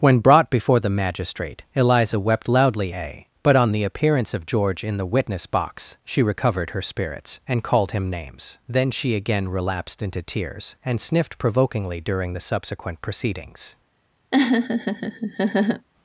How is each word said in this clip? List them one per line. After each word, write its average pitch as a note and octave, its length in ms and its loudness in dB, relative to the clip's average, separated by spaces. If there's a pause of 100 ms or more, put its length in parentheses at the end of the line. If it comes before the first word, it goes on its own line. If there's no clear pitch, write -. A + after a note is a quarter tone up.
When C3+ 160 8
brought C#3 320 8
before B2 300 4
the G#2 100 0
magistrate, F#2+ 720 -4 (140)
Eliza A#2+ 440 4
wept A2 280 0
loudly; A#2+ 460 2
a E2 320 -10 (160)
but C#3+ 120 6
on A#2+ 180 6
the G#2+ 120 0
appearance C3+ 500 0
of F2 120 -6
George G2+ 360 0
in G#2+ 140 -4
the G2 80 -2
witness G2+ 420 -2
box, - 600 -4
she - 160 0
recovered G2 480 0
her G2+ 100 -4
spirits, - 680 -6
and A#2+ 160 0
called G#2+ 300 0
him F#2+ 160 -2
names. E2 580 -10
Then C3 260 0
she A#2+ 220 -2
again G2+ 360 0
relapsed F#2 520 -4
into F#2 200 -4
tears, - 520 -6 (120)
and A#2+ 160 -2
sniffed - 360 -2
provokingly G#2 640 0
during F#2 320 -2
the F2+ 80 -6
subsequent - 640 -6
proceedings. - 760 -6 (2250)